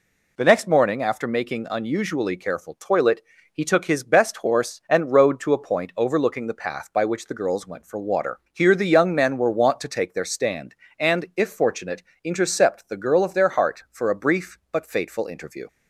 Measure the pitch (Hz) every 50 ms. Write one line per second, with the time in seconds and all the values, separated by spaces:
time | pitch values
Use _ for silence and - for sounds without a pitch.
0 | _ _ _ _ _ _ _ - 127 160 226 226 - 180 160 143 123 104 104 131
1 | 127 107 110 - - 120 117 117 123 - 127 113 113 - 107 117 110 113 143 202
2 | 214 185 180 139 113 98 92 90 - 101 90 85 - 80 80 _ - - 196 180
3 | 135 113 113 - _ _ _ _ _ _ _ - 156 - 185 175 175 - 156 139
4 | 127 120 151 185 226 - - - - 113 117 117 117 - - - _ - 147 165
5 | 160 131 127 139 139 143 139 139 - 147 143 135 143 - 104 90 90 92 _ 110
6 | 117 127 147 160 139 117 - 135 117 113 110 - - 90 71 69 - - _ 107
7 | 107 107 117 113 - _ - 104 101 92 90 101 - 92 85 - _ - - 107
8 | 101 104 101 82 73 67 60 _ _ _ _ - 170 180 190 180 202 180 156 160
9 | 170 185 170 151 131 131 135 127 123 120 110 110 120 131 139 - - - - 120
10 | 95 - _ 98 90 - - - 131 113 95 80 67 64 _ _ _ _ _ -
11 | 156 160 170 180 185 185 _ - 220 - - - 151 117 - - - 90 90 -
12 | _ _ _ _ _ 160 175 185 180 - - - 185 - - - _ _ 110 98
13 | 107 123 147 180 196 185 - 185 190 180 - - 98 80 - - - _ _ -
14 | 123 107 101 98 - 139 170 190 180 - - _ _ _ - 160 - - - -
15 | - - - 113 107 98 85 - - 73 - 67 60 - _ _ _